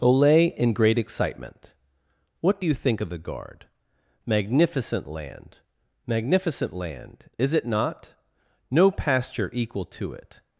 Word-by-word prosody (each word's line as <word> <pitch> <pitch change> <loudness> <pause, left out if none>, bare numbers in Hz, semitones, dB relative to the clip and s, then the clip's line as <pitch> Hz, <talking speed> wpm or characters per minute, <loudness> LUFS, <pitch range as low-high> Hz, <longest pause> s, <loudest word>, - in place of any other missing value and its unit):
Ole, 145 +7 +6
in 120 -6 0
great 110 +1 +4
excitement: 115 - -4 0.6
"What 195 +4 +2
do 185 - -3
you 160 -4 +2
think 125 -4 -1
of - - -3
the 85 0 -8
gard?" 80 - -11 0.6
"Magnificent 120 - +1
land!" 75 -2 -12 0.5
"Magnificent 135 - 0
land; 85 -7 -10
is 135 +6 +1
it 160 - +1
not?" 110 -2 -3 0.6
"No 175 +9 +6
pasture 130 - -1
equal 115 -6 -4
to - - -8
it!" - - -18
120 Hz, 130 wpm, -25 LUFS, 105-150 Hz, 0.6 s, Ole